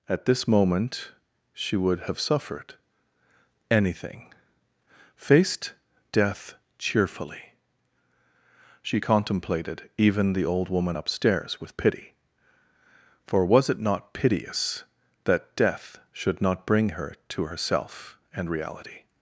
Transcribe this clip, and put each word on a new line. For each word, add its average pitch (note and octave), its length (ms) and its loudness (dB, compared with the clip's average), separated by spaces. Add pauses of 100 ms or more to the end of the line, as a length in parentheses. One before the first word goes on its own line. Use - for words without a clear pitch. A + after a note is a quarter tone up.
At - 160 -2
this B2+ 220 2
moment G2+ 640 2 (420)
she - 220 -6
would F#2 260 0
have - 180 -6
suffered - 560 -4 (920)
anything, - 640 0 (840)
faced - 580 4 (380)
death G2+ 440 -2 (220)
cheerfully - 760 -4 (1300)
she - 180 -2
contemplated F#2+ 1000 0
even G2+ 340 4
the F#2 140 0
old F2+ 240 -2
woman F2+ 260 0
upstairs - 680 -2
with - 180 -14
pity - 360 0 (1120)
for F#2+ 180 2
was A#2 240 4
it - 120 -2
not G2+ 340 -4
piteous - 720 -2 (420)
that - 300 0
death - 440 -2 (120)
should - 280 -4
not F#2 260 0
bring G#2+ 240 2
her D#2+ 240 -8 (140)
to - 180 -4
herself - 720 -6 (160)
and E2+ 160 -6
reality? - 540 -8 (180)